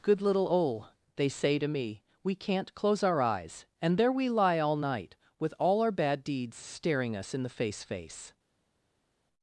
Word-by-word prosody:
Good 205 -1 +5
little 195 -2 +3
Ole,' 150 -11 +1 0.3
they 140 -1 +2
say 145 +2 +1
to 145 - 0
me,' 120 -8 -4 0.2
we 190 - 0
can't 190 0 -3
close 210 -1 +1
our 180 -8 +4
eyes, 100 -9 -2
and 170 +3 +2
there 240 +3 +6
we 260 -1 0
lie 190 -7 +4
all 150 -1 +2
night 135 - -4 0.2
with 160 -1 -3
all 195 +5 +4
our 225 0 +3
bad 145 -8 0
deeds 130 -5 -5
staring 130 -9 -2
us 100 +7 -7
in 130 - -3
the 125 0 -7
face 105 -4 -4
face. 85 -5 -10
150 Hz, 185 wpm, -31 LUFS, 125-190 Hz, 0.3 s, there